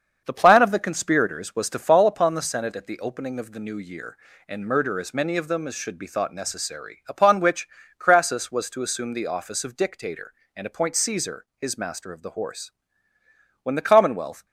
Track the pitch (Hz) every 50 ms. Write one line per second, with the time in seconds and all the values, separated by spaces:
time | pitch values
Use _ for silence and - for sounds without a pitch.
0 | _ _ _ _ _ - 131 - - 175 202 233 247 208 202 196 - 185 160 -
1 | - - 160 151 120 92 78 78 98 - _ 113 104 - - 123 - - 156 180
2 | 202 214 202 - 175 165 165 160 151 - - 120 113 113 - 98 95 - 107 -
3 | 101 123 123 - 135 131 127 123 113 117 107 113 107 107 107 104 95 87 90 78
4 | 62 57 - _ _ - - _ _ - 101 104 101 107 127 143 143 127 101 92
5 | 90 - - 139 147 165 175 175 156 151 165 165 156 143 117 - - 117 92 82
6 | 101 90 - 107 98 - - 92 95 - - - - - 78 76 64 53 - _
7 | _ - - - 196 202 202 196 175 175 170 - - _ - - - _ _ _
8 | - 180 180 175 165 - 131 120 - - 123 123 110 - - 131 127 117 - -
9 | 123 120 120 120 107 82 87 87 - - 104 - - 127 - - 165 - - -
10 | - 95 80 78 - - _ _ _ _ _ - 98 104 _ - 165 165 - -
11 | - 240 220 180 - 95 76 - _ _ _ _ 139 131 - - 101 87 78 -
12 | - 95 85 80 85 87 - 113 104 67 - - - - _ _ _ _ _ _
13 | _ _ _ _ _ _ _ _ _ _ _ _ _ 131 135 151 - - 214 220
14 | 208 151 117 87 78 76 85 - _ _